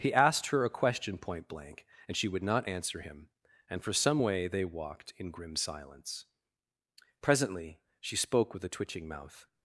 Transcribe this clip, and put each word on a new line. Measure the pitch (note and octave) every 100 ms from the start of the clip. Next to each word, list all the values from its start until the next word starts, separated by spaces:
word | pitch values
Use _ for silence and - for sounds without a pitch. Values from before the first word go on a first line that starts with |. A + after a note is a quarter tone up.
He | C3+
asked | B2+ C#3+ D#3 -
her | C#3+
a | A#2+
question | - B2+ A#2+ - F#2
point | - E2+ -
blank | D#2 D2 - - - -
and | F#2
she | G#2+
would | F#2
not | G2 A#2
answer | A#2 F2+ - E2+
him, | D#2+ D2 D#2+ _ _ _ _
and | F#2
for | G#2+
some | G2+ C#3 D3+
way | A2+ F#2+ F2+
they | G2 F2+
walked | E2 D2+ C#2+ - -
in | F2+
grim | E2 E2 D#2
silence. | - D2+ C#2 C#2 - - - _ _ _ _ _ _ - _ _
Presently | - C#3 B2+ F#2 D#2+ D#2+ _ _
she | -
spoke | G#2+ - B2+ A2
with | F#2+
a | F2+
twitching | - G#2 F#2 D#2+
mouth. | D2+ C#2 - - _